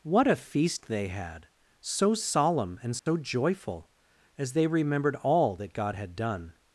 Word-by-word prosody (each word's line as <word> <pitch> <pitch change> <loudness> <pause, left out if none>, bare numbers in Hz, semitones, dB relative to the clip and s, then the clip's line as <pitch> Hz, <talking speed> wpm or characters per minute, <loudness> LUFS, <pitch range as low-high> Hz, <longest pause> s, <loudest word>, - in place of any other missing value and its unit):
What 215 - +5
a - - +6
feast 160 +3 -1
they 105 -3 -3
had, 85 -4 -10 0.3
so 200 +3 +2
solemn 150 - +1
and 120 -1 -4
so 160 +7 0
joyful, 140 - -2 0.4
as 135 -2 -5
they 160 0 +4
remembered 145 -3 +1
all 155 - +3
that 100 +1 -11
God 105 -2 -3
had 100 -2 -10
done! 90 -6 -5
135 Hz, 160 wpm, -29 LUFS, 100-160 Hz, 0.4 s, a